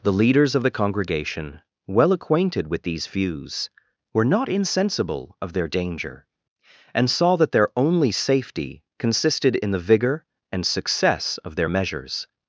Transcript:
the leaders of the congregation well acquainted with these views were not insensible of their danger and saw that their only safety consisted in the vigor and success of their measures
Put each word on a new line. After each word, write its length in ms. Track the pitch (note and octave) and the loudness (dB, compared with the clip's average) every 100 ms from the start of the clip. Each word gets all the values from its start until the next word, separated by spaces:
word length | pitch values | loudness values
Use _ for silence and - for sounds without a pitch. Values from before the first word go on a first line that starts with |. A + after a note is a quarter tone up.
the 100 | G#2 | 2
leaders 420 | F#2+ A#2 C3 D3 | 2 4 4 4
of 80 | B2+ | 2
the 80 | B2 | -2
congregation 880 | - G#2 G2+ F2+ D#2+ D2+ - D2+ D#2 _ _ | 0 -2 -2 -2 -4 -4 -8 -10 -14 _ _
well 260 | - G2 D#3+ | -2 2 4
acquainted 600 | F#3 - D#3 F#3+ G#2 D#2 | 2 0 0 2 -2 -2
with 100 | D#2+ | -4
these 240 | F2 E2 | -4 -6
views 640 | - G2 F#2+ D2+ C2 - - _ _ _ _ | -4 -2 -2 -2 -8 -10 -10 _ _ _ _
were 120 | A2 | 0
not 240 | A#2 G3+ - | 2 0 0
insensible 840 | F#3+ F#3+ F#3 G3 - F2+ C#2+ C#2 _ | -2 -2 -2 -2 -2 -4 -4 -8 _
of 140 | F#2 | -6
their 140 | F2 E2 | -4 -2
danger 580 | F2+ F2+ E2 C#2+ C2 _ _ _ _ _ _ _ | -2 -4 -6 -10 -12 _ _ _ _ _ _ _
and 160 | - B2 | 0 0
saw 300 | - F3 F3+ | 2 2 4
that 140 | D#3 | 4
their 180 | - - - | 4 2 2
only 320 | D3 F3 C3+ | 2 4 2
safety 720 | - - C3+ A#2+ - C#2 C#2 _ _ | 0 0 0 -2 -8 -8 -10 _ _
consisted 600 | A#2 A2+ D#3 C#3+ C3+ A2+ | -2 0 0 2 0 2
in 120 | G#2 | -2
the 160 | F#2+ | -2
vigor 400 | F2 A2 A#2+ D3+ _ _ _ | 4 4 4 -4 _ _ _
and 140 | F#2+ | -4
success 720 | F2 - - - F#3 D#2+ - - | -2 -4 -4 0 0 0 -4 -8
of 100 | - | -8
their 140 | D#2+ E2 | -2 0
measures 640 | F#2 F#2 D2+ C2 - - _ | 0 -2 -6 -10 -12 -12 _